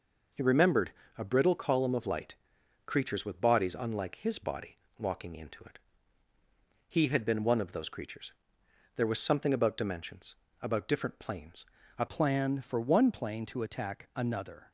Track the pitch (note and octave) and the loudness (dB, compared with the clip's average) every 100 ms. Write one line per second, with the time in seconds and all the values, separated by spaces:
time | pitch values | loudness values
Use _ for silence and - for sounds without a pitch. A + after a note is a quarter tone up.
0 | _ _ _ - B2+ C3 F#3 B2 F2+ - | _ _ _ 0 4 6 6 4 0 -8
1 | - - G2+ B2+ D#3+ F3 - C3 C3 B2 | -20 -10 0 4 4 2 0 0 2 0
2 | G#2+ D#2+ - - _ _ _ _ - C#3+ | -2 -4 -6 -20 _ _ _ _ -2 -2
3 | C3+ G2+ G#2 F2+ A#2 A#2 F#2 F2 A#2 G#2+ | 0 -4 -6 0 2 4 2 -4 -6 -4
4 | F#2 - A3+ A3 - C#2 - _ _ _ | -6 -6 -4 -4 -4 -6 -10 _ _ _
5 | G#2 F2 F2+ D#2+ D2+ - - - _ _ | -4 -4 -8 -12 -14 -16 -20 -20 _ _
6 | _ _ _ _ _ _ _ _ _ E3 | _ _ _ _ _ _ _ _ _ 2
7 | D3 C3+ A2 A2 G#2+ A#2+ F2+ E2 D#2 - | 2 2 0 0 2 2 0 -6 -8 -10
8 | D2 - - _ _ _ _ _ _ - | -12 -12 -16 _ _ _ _ _ _ -2
9 | A2+ A2 - D3 D3 C3 A2+ - G#2 F2 | 0 2 2 2 2 4 2 2 -4 -4
10 | - F#2 - - _ _ A#2 A2 - D3 | -8 -14 -18 -20 _ _ -4 -4 0 -2
11 | - _ - F#2 D#2 - - _ _ - | -2 _ -8 -8 -10 -20 -20 _ _ -6
12 | A#2+ - D3 C3+ C3+ C#3 - A#2+ A#2+ F3+ | -6 0 2 2 0 -2 -2 -4 2 4
13 | B3+ - A2+ A2 A2 B2+ A2 - G2+ G2+ | 4 2 -6 -4 -6 -6 -6 -4 -6 -8
14 | - - A#2+ A2 F#2 D#2 - | -10 -4 -2 -2 -6 -14 -18